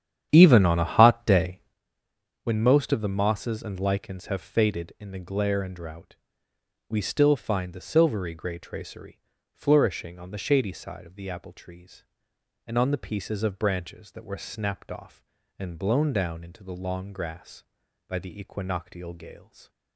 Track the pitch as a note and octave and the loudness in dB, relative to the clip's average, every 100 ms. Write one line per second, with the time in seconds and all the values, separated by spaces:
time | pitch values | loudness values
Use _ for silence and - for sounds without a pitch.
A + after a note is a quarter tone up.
0 | _ _ _ D#3 F3+ A#2 F#2 E2+ E2+ - | _ _ _ 10 10 10 6 2 2 8
1 | A#2 - - F#2 D#2+ F2+ _ _ _ _ | 8 6 2 2 2 -8 _ _ _ _
2 | _ _ _ _ - A2 A#2 C#3+ - A#2+ | _ _ _ _ -4 2 4 4 2 -2
3 | G#2 G2 G2+ G#2+ A#2+ A2 G#2+ F#2 G2 G2+ | 0 0 0 0 -4 -6 -6 -2 0 0
4 | - F#2 - G2 - - G#2+ F2+ E2+ - | -4 -12 -6 -8 -2 2 2 0 -10 -12
5 | G2+ F#2+ F2+ G2 G2+ G2+ F#2+ F2+ E2 D#2+ | -12 -12 -6 -2 0 0 -4 -8 -10 -12
6 | - _ _ _ _ _ _ _ _ G#2+ | -18 _ _ _ _ _ _ _ _ -4
7 | - - D3 C#3+ - G2 F2+ F2+ - D#3 | -4 2 2 2 0 -2 -2 -10 0 2
8 | E3 G#2+ F2+ E2 F2+ E2+ - E2+ F2 F2+ | 2 0 -6 -6 -8 -8 -10 -10 -10 -14
9 | F2+ - _ _ _ _ - D3 A2+ - | -18 -20 _ _ _ _ 2 4 2 -2
10 | E2+ F2+ F2+ G2+ - C#3+ G2 - - F2 | -12 -14 -10 -10 0 0 0 -8 -12 -14
11 | F2 F#2+ F#2+ F2 F#2 - - F2 F2+ - | -14 -12 -8 -8 -12 -18 -20 -20 -20 -20
12 | _ _ _ _ _ _ - A#2 C3 C#3+ | _ _ _ _ _ _ -4 0 0 -2
13 | - G#2 - G#2+ G#2+ G2 G#2 F#2 F2+ F2+ | -4 -6 -4 -4 -4 0 -2 -2 -6 -18
14 | G2 G#2+ G#2 G2 - - G#2 G2 - F#2 | -18 -18 -10 -10 -10 -4 -4 -4 -10 -12
15 | F#2 _ _ _ _ _ F#2 E2 F#2+ B2+ | -12 _ _ _ _ _ -10 -4 -2 0
16 | D#3 A2 F2 E2 E2+ - F#2 F2+ F#2 F#2 | 0 0 -2 -6 -12 -14 -12 -8 -4 -6
17 | G2 F#2+ E2 E2 - - _ _ _ _ | -6 -8 -8 -8 -18 -20 _ _ _ _
18 | _ F2+ F#2 G2+ G2+ - F#2 F2+ - F2 | _ -8 -8 -12 -10 -8 -4 -6 -6 -12
19 | F2 E2+ E2 E2+ F#2 - - _ _ | -12 -12 -14 -16 -20 -20 -20 _ _